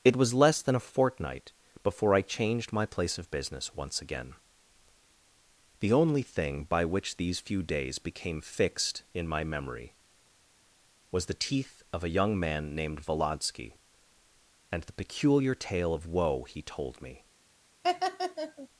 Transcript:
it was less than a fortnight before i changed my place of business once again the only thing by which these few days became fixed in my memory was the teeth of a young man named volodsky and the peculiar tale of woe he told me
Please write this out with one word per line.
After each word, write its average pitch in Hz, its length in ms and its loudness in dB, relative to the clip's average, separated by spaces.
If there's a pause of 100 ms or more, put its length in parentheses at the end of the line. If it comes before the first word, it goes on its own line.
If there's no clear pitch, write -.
it 127 140 8
was 123 160 4
less 143 300 6
than 131 120 2
a 123 40 0
fortnight 87 720 -2 (300)
before 101 320 4
i 98 60 8
changed 113 520 -2
my 107 140 0
place - 320 -2
of 87 100 -12
business 69 460 -6
once 73 260 -6
again 65 320 -10 (1500)
the 104 140 4
only 147 300 4
thing 73 400 -4
by 85 220 2
which 92 320 -2
these 87 220 -2
few 98 220 -4
days 71 380 -4
became 85 420 -8
fixed - 600 -2 (100)
in 85 140 -4
my 78 160 -2
memory 65 500 -8 (1160)
was 92 160 -2
the - 120 -6
teeth - 440 -4 (100)
of 85 100 -4
a 85 60 -2
young 95 300 2
man 76 340 -2
named 78 320 -4
volodsky 76 680 -2 (1000)
and 87 120 -4
the - 100 -18
peculiar 139 600 2
tale 87 400 0
of 80 140 -4
woe 80 420 0
he 76 140 -12
told 64 360 -8
me 65 240 -16 (1600)